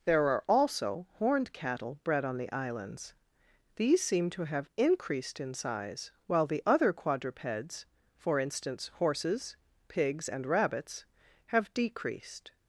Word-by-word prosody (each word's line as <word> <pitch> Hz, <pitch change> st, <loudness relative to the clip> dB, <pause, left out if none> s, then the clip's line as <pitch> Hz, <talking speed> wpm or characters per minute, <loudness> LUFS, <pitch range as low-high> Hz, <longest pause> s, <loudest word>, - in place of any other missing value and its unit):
There 155 Hz, -4 st, +6 dB
are 130 Hz, -, +2 dB
also 225 Hz, -, +3 dB
horned 255 Hz, +3 st, +2 dB
cattle 125 Hz, -1 st, -5 dB
bred 145 Hz, -4 st, +2 dB
on 130 Hz, -1 st, -3 dB
the 125 Hz, -, -6 dB
islands; 120 Hz, -6 st, -6 dB, 0.6 s
these 290 Hz, +12 st, +5 dB
seem 180 Hz, -, +2 dB
to 175 Hz, -2 st, -5 dB
have 145 Hz, -2 st, -4 dB
increased 225 Hz, -, +2 dB
in 130 Hz, -3 st, -6 dB
size, 115 Hz, -6 st, -5 dB, 0.2 s
while 165 Hz, -3 st, +4 dB
the 150 Hz, 0 st, -2 dB
other 310 Hz, -, +6 dB
quadrupeds, 135 Hz, -3 st, -4 dB, 0.3 s
for 155 Hz, -5 st, +1 dB
instance, 135 Hz, -1 st, -4 dB
horses, 170 Hz, -, 0 dB, 0.3 s
pigs, 145 Hz, +3 st, -1 dB
and 130 Hz, 0 st, -5 dB
rabbits, 180 Hz, +9 st, 0 dB, 0.4 s
have 225 Hz, -3 st, +2 dB
decreased. 235 Hz, -2 st, -4 dB
155 Hz, 130 wpm, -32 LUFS, 130-205 Hz, 0.6 s, There